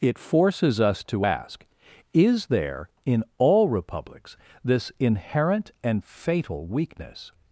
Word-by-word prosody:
It 125 -3 +1
forces 165 - +2
us 100 -5 +2
to - - -1
ask, - - -3 0.5
'Is 215 +6 +5
there, 70 - -2 0.2
in 115 -4 +1
all 200 +11 +6
Republics, 90 - -7 0.3
this 125 -1 0
inherent 150 - 0
and 115 -4 -1
fatal 165 - -4
weakness? 145 - -7
130 Hz, 120 wpm, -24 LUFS, 110-170 Hz, 0.5 s, all